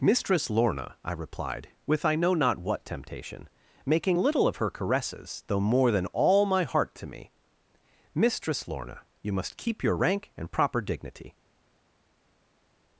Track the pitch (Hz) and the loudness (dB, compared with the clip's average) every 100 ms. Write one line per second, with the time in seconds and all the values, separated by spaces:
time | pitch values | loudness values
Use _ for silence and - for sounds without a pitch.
0 | 135 247 - 180 - 110 117 69 - - | 4 4 2 0 2 2 2 2 -6 -8
1 | - 82 82 - 69 58 - _ - 151 | -6 -4 -6 -6 -6 -6 -10 _ -2 0
2 | 160 156 175 175 131 101 90 101 - 73 | 2 2 2 4 2 0 -2 -4 -4 -10
3 | - 67 - 50 - _ _ _ - 160 | -8 -10 -10 -14 -16 _ _ _ 0 0
4 | - 175 240 311 143 - 104 - 98 131 | 2 2 2 4 2 2 -4 -2 0 0
5 | - - - - - 101 101 127 127 104 | -2 -10 -12 -14 -2 0 2 4 4 2
6 | 90 107 147 196 202 190 147 156 - - | 0 0 4 4 4 0 0 0 -2 -6
7 | 71 57 110 _ _ _ _ _ _ _ | -12 -12 -16 _ _ _ _ _ _ _
8 | _ 147 233 - - 143 - 71 60 53 | _ 0 0 0 -4 -4 -4 -6 -6 -12
9 | _ _ 104 95 - - - 220 113 87 | _ _ -4 -2 -4 -6 -4 0 0 2
10 | 131 202 - - 82 - 143 120 92 78 | 2 0 -6 -10 -6 0 0 0 -2 -6
11 | 69 - 78 _ _ _ _ _ _ _ | -6 -12 -18 _ _ _ _ _ _ _
12 | _ _ _ _ _ _ _ _ _ | _ _ _ _ _ _ _ _ _